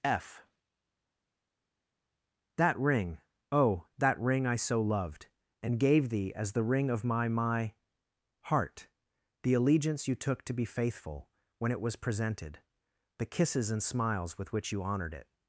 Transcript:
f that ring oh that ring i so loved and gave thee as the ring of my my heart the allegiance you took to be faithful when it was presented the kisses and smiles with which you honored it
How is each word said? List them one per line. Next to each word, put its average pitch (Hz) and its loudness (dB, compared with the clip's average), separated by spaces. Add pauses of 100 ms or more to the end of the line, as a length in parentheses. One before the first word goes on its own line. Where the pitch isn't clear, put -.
f - -2 (2000)
that 165 2
ring 113 2 (320)
oh 120 2 (120)
that 131 2
ring 131 0
i 120 0
so 117 0
loved 104 -2 (340)
and 117 -2
gave 135 4
thee 101 -2
as 104 -4
the 113 0
ring 135 2
of 117 -2
my 117 0
my 113 0 (680)
heart - -2 (520)
the 127 4
allegiance 143 4
you 135 0
took 131 -4
to 127 -4
be 120 -2
faithful 110 -4 (300)
when 117 0
it 95 -2
was 110 -2
presented 104 -4 (580)
the 117 -4
kisses 120 0
and 110 -2
smiles 107 -2
with 98 -8
which 110 -4
you 101 -2
honored 95 -4
it 71 -14 (220)